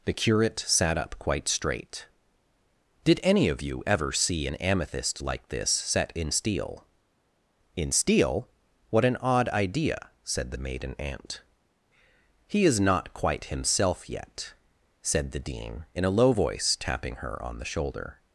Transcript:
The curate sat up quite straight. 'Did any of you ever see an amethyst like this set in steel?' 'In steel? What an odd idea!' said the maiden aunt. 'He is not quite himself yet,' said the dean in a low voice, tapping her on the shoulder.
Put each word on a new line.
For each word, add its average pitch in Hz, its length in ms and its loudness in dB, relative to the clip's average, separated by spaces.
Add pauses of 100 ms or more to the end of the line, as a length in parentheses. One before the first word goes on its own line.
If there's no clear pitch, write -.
The 98 80 0
curate 110 460 2
sat 82 380 2
up - 220 -4
quite 73 280 -2
straight. - 600 -4 (960)
'Did 165 180 6
any 185 280 6
of 67 120 -2
you 67 240 -6
ever 80 260 0
see 76 360 0
an 69 100 -4
amethyst 85 680 -2
like 67 280 -6
this 57 220 -4
set - 460 0
in 82 140 -2
steel?' - 560 -4 (920)
'In 76 140 -2
steel? 98 580 2 (420)
What 110 140 4
an 123 120 4
odd 123 320 2
idea!' 104 600 -2 (120)
said 64 300 -4
the 64 120 -6
maiden 65 360 -6
aunt. - 420 -8 (1040)
'He 208 180 2
is 123 160 6
not 98 340 2
quite - 320 -2
himself 87 640 0
yet,' - 460 -10 (480)
said 71 300 0
the 73 80 -4
dean 57 460 -10 (100)
in 90 80 0
a 95 100 2
low 127 180 6
voice, 80 480 0
tapping - 380 -4
her - 260 -8
on 58 180 -8
the - 120 -8
shoulder. 64 480 -6 (140)